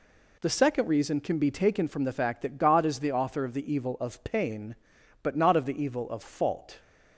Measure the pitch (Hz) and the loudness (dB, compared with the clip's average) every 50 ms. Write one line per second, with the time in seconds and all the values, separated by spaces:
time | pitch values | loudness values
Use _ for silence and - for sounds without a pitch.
0 | _ _ _ _ _ _ _ _ - 165 - - 262 302 294 - 233 156 156 147 | _ _ _ _ _ _ _ _ -4 -4 2 4 4 4 4 2 0 2 2 2
1 | 147 - 156 143 - - 170 156 143 143 135 - 185 208 202 - 170 143 - 151 | 2 0 -2 -4 -2 -2 0 2 0 0 0 2 0 0 2 2 -2 -2 -2 -2
2 | 139 131 120 - 127 117 120 - - 131 139 135 165 151 156 170 160 160 139 123 | -2 -2 0 0 -2 -2 -2 -4 -8 -8 -4 2 4 6 6 6 4 2 -2 0
3 | 147 147 135 123 131 127 - 147 135 123 117 139 143 - 147 143 120 127 127 - | -2 -2 0 0 -2 -2 -2 -4 -4 -4 -4 -6 -4 -2 -4 -2 -2 -4 -4 -4
4 | 127 120 - - _ - - 220 190 120 110 107 104 107 117 _ _ _ _ _ | -6 -6 -6 -10 _ -4 -2 -2 -2 -2 -4 -6 -10 -12 -14 _ _ _ _ _
5 | _ _ _ _ _ 151 135 147 165 175 180 160 127 135 139 - 147 139 120 123 | _ _ _ _ _ -2 0 4 4 4 4 4 2 0 -4 -2 -4 -4 -4 -6
6 | 117 - 113 110 - - - - 170 123 85 - - - - - _ _ _ _ | -6 -6 -8 -8 -10 -16 -4 -2 -2 -2 -2 -4 -10 -20 -20 -20 _ _ _ _
7 | _ _ _ | _ _ _